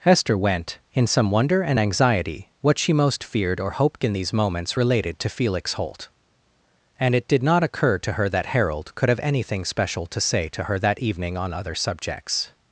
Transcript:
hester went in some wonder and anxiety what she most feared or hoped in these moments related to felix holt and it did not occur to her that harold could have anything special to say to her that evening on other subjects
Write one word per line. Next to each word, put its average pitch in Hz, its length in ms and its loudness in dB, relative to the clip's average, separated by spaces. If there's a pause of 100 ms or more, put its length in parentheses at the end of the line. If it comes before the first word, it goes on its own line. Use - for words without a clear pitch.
hester 175 340 4
went 92 440 -2 (140)
in 127 120 4
some 110 240 2
wonder 139 320 2
and 147 180 0
anxiety 104 680 0 (140)
what 143 160 2
she - 160 0
most 143 280 2
feared 92 380 -2
or 95 120 -4
hoped - 300 0
in 110 120 0
these 92 200 -4
moments 98 460 0
related 120 420 0
to 110 100 -2
felix 98 440 -2
holt - 360 -8 (920)
and 123 160 2
it 123 120 0
did 139 140 4
not 165 220 4
occur 131 360 0
to 101 140 -4
her 101 160 0
that 92 180 0
harold 80 460 -2
could - 160 0
have 120 120 2
anything 113 440 -2
special 95 420 -4
to - 140 -6
say 85 280 -2
to - 160 -8
her 98 120 -2
that 104 220 0
evening 90 360 -4
on 92 160 -4
other 87 220 -8
subjects - 760 -6 (200)